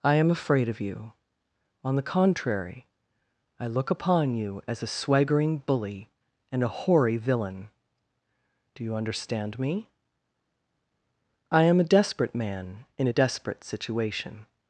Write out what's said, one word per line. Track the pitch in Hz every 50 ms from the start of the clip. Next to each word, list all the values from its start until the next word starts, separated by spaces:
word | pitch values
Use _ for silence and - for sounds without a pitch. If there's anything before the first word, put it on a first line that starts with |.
| -
I | 143 147
am | 151 160 165
afraid | 170 - - - 147 135 123
of | 113 113 -
you. | 101 98 98 110 110 113 _ _ _ _ _ _ _ _ _ _ _ _ _ _ -
On | 131 135
the | 139
contrary, | 135 - - 185 185 196 180 - - 127 107 98 90 90 - 123 - _ _ _ _ _ _ _ _ _ _ _ _ _ _ _
I | 120
look | 117 113 127 131 -
upon | 180 - - 180 180 170 147 135 120
you | 113 107 101 98 98 _
as | - 117 -
a | 117
swaggering | 110 - - - - 139 139 143 139 151 147 151 156 160 147
bully | - - 135 120 107 101 101 95 113 _ _ _ _ _ _ _ _ _
and | 135 127 123
a |
hoary | 113 - - - - 180 156 131 113 113
villain. | 117 110 127 127 117 107 95 95 95 95 - _ _ _ _ _ _ _ _ _ _ _ _ _ _ _ _ _ _ _ _ _
Do | - 120
you | 110 110
understand | 110 110 110 107 - - - 117 110 104 107 107 120
me? | 131 139 170 208 226 _ _ _ _ _ _ _ _ _ _ _ _ _ _ _ _ _ _ _ _ _ _ _ _ _ _ _ _ _ _ _ _ _
I | 165 160 160
am | 170 175 180
a | 175
desperate | 160 196 196 202 - - - 127 - -
man | 123 113 104 98 95 92 92 95 107 131 _ _
in | - 135
a | 123
desperate | 117 - 131 120 - - _ 113 - _ -
situation. | - - 104 - - 110 113 113 107 104 - - - - 107 110 _ _ _ _